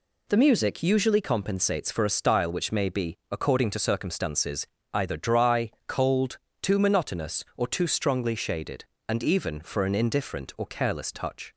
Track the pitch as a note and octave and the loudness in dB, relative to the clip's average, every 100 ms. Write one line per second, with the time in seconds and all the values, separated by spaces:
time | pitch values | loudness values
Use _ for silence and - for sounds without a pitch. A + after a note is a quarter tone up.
0 | _ _ _ G#3 D4 A3+ G#2 - E3+ G#3 | _ _ _ 4 6 6 2 0 2 4
1 | A3+ G#3 - A#2 G#2 F#2+ - D#2 - - | 4 2 2 -2 0 -2 -2 -2 -4 0
2 | G#2 - C3 G#2+ E2+ E2+ - G#2+ G2 G2 | 0 2 2 4 2 -2 -2 0 0 0
3 | F2 - _ G#2 - B2+ A#2 G#2 - G2 | -4 -6 _ -4 0 2 0 0 -2 -2
4 | F2+ - E2+ D2 C#2+ C#2+ - _ _ G#2 | -2 -4 -4 -2 -4 -6 -10 _ _ -4
5 | F#2 D#2 - A#2 A#2+ A#2+ A#2 _ - - | -2 -2 2 2 4 2 -2 _ -8 0
6 | C3 C3 C3 - _ _ - G3 G3+ G3+ | 2 2 0 -6 _ _ 0 2 4 2
7 | - F2 D#2 - - - B2 - F3 - | 0 -6 -6 -8 -12 -4 -4 0 -2 0
8 | - B2+ A#2 A2+ - E2 D2 C2+ - _ | 0 0 -2 -2 -4 -4 -6 -12 -14 _
9 | - A2+ C3+ F#3 F2 D2+ - G#2+ F#2+ G2+ | -4 -2 2 2 0 -6 -4 0 2 2
10 | A#2 C#3 - D2 C2+ - - - B2 D#2+ | 2 0 -2 -8 -8 -10 -10 -2 -2 -2
11 | - - D#2+ - - | -6 -6 -8 -8 -16